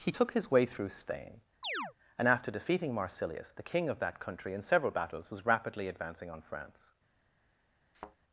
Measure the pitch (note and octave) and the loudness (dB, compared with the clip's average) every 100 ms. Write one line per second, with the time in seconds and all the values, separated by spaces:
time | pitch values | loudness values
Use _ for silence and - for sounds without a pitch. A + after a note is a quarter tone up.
0 | - - A#3+ A#3 - B2+ B2 - G2+ - | -2 2 2 2 6 6 6 0 -6 -6
1 | - E2+ A#1+ - _ _ - - F5 - | -8 -8 -8 -16 _ _ -6 -4 -6 -12
2 | _ - A#2+ B2 - G#2 - F#3 D#3+ A2+ | _ 2 4 4 2 -4 0 2 2 -2
3 | F#2 - F#2 - - - - E3+ E3 A2 | -2 -2 -4 -4 -10 -14 -2 0 0 0
4 | F2+ - - F2+ - G2 - F3 B2+ F2 | -4 -4 -8 -8 -6 -6 2 4 4 0
5 | E2 E2 - G2+ G#2 A2+ A2+ G#2+ F#2+ F2 | -2 -6 -8 -4 2 2 2 -4 -6 -4
6 | E2 E2 F2 D#2+ - D2+ D2 - - _ | -8 -8 -10 -12 -8 -10 -10 -18 -20 _
7 | _ _ _ _ _ _ _ _ _ _ | _ _ _ _ _ _ _ _ _ _
8 | - _ _ | -18 _ _